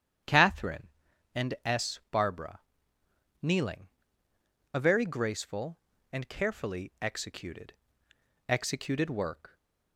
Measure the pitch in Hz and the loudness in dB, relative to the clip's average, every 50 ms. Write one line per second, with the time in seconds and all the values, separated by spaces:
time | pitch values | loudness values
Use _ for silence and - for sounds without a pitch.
0 | _ _ _ _ _ - 147 147 170 196 - - - 92 78 - - - _ _ | _ _ _ _ _ 6 8 8 8 8 6 -4 -6 -6 -6 -6 -12 -20 _ _
1 | _ _ _ _ _ _ _ 123 127 127 - - _ 117 120 120 - - - - | _ _ _ _ _ _ _ -4 -4 -4 -4 -4 _ 0 0 0 0 -4 -6 -10
2 | _ _ - 110 104 101 92 85 78 71 - - _ _ _ _ _ _ _ _ | _ _ 2 2 2 2 0 -4 -10 -12 -12 -16 _ _ _ _ _ _ _ _
3 | _ _ _ _ _ _ _ _ - 151 180 190 143 98 80 - 95 - _ _ | _ _ _ _ _ _ _ _ 0 2 2 2 2 0 -4 -8 -14 -20 _ _
4 | _ _ _ _ _ _ _ _ _ _ _ _ _ _ - 135 131 165 190 226 | _ _ _ _ _ _ _ _ _ _ _ _ _ _ -4 2 4 4 4 4
5 | 240 180 - 123 113 110 107 - - _ - 101 120 160 165 _ _ _ _ _ | 2 0 0 0 0 0 -2 -4 -8 _ -6 -6 -6 -6 -8 _ _ _ _ _
6 | _ _ - 135 127 _ - - 196 220 208 - - 107 92 90 95 95 _ _ | _ _ -6 -6 -6 _ -4 -2 -2 -2 -2 -4 -6 -4 -4 -6 -8 -10 _ _
7 | 107 107 - - - 107 - - - 90 82 87 - - - _ _ _ _ _ | -6 -4 -4 -6 -10 -10 -12 -10 -10 -10 -10 -12 -16 -20 -20 _ _ _ _ _
8 | _ _ - _ _ _ _ _ _ - 123 123 - - - 135 - - 135 131 | _ _ -20 _ _ _ _ _ _ -2 0 0 0 -4 -6 -4 -2 -2 0 0
9 | 160 156 131 104 95 80 - _ - - - _ _ _ _ _ _ _ _ | 0 -2 0 -2 -2 -4 -4 _ -18 -20 -20 _ _ _ _ _ _ _ _